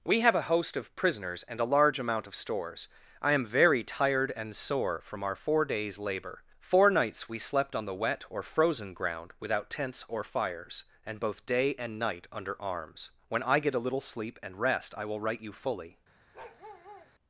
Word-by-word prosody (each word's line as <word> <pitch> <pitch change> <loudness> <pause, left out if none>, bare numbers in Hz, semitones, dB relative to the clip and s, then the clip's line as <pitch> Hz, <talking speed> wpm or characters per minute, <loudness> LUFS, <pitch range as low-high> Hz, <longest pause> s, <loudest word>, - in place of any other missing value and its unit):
"We 230 - +4
have 235 -1 +8
a - - 0
host 165 0 +2
of - - -7
prisoners 95 - 0
and 115 -1 -10
a 120 +2 0
large 145 -1 +6
amount 115 -4 -1
of 100 - -10
stores. - - -3 0.3
I 145 +1 +4
am 140 -4 +3
very 125 +2 +6
tired 135 +1 +1
and 110 -1 -7
sore - - 0
from 100 -1 -10
our 100 0 -1
four 155 +6 +2
days' 105 -8 -3
labor. 100 -2 -5 0.2
Four 190 +2 +7
nights 115 - +1
we 115 - -5
slept 140 +5 +1
on 110 - -2
the 95 - -5
wet 95 - -1
or - - -6
frozen 140 - +1
ground, 85 0 -4
without - - -2
tents - - -3
or - - -4
fires, - - -4 0.2
and 110 -1 -8
both 105 0 -4
day 130 +3 +2
and 115 -3 -7
night 110 -7 -2
under - - -7
arms. - - -7 0.2
When - - 0
I 145 - +5
get 145 -3 0
a 120 - -1
little 135 +2 -1
sleep 115 -2 -4
and 95 0 -11
rest 130 +3 +1
I 105 - -4
will 105 0 -4
write 110 +1 -2
you 105 -2 -10
fully. - - -6
115 Hz, 200 wpm, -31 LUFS, 105-140 Hz, 0.3 s, have